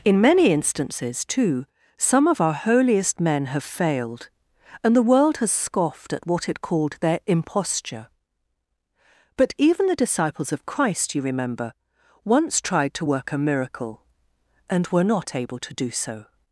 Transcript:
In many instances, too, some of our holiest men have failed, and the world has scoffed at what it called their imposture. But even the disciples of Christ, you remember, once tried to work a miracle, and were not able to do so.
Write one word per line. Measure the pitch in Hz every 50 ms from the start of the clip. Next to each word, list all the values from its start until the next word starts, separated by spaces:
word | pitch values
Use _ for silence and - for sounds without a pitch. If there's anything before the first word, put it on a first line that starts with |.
| _
In | 214 196 196
many | 214 254 349 381 339 220
instances, | 160 147 - - - - 143 - - - 131 120 123 - -
too, | - - 269 247 185 139 127 143 _ _ _ _ _ _
some | _ - - - 269 285
of | 339 330 -
our | 170 160 156
holiest | - - 220 233 254 262 247 220 196 190 - - -
men | 170 165 147 143 139
have | 127 135 147
failed, | - - - - 180 160 147 127 120 117 117 117 - - _ _ _ _ _ _ _ - - -
and | - 226 233
the | 254
world | 233 226 254 262 285 311 294
has | - 240 202
scoffed | - - - - - 202 175 151 - - - - 156
at | - -
what | 165 175 170 -
it | - 160 -
called | - - 180 160 151 147 - -
their | - 160 165 - _
imposture. | - 180 165 160 - - 208 175 - - - - - 127 110 117 _ _ _ _ _ _ _ _ _ _ _ _ _ _ _ _ _ _ _ _ _ _ _ _ _ _
But | - 262 254 -
even | - 277 311 349 - 392
the | 381 349
disciples | - 254 - - - 165 156 - - 151 -
of | 156 - _
Christ, | - - - 285 226 170 - - - -
you | 147
remember, | 131 135 131 127 127 123 120 113 120 113 - _ _ _ _ _ _ _ _ _ _
once | 202 226 285 330 359 - -
tried | - - 185 160 143 139 _
to | - 165
work | 147 139 131 - -
a | 151
miracle, | 139 147 151 143 135 127 - - - 127 113 107 _ _ _ _ _ _ _ _ _ _ _ _ _ _ -
and | 196 175 175
were | - - 175 180
not | 202 226 180 - - -
able | 131 123 117 127 120
to | - - 139
do | - 135 120
so. | - - - - 113 110 104 _ _ _ _ _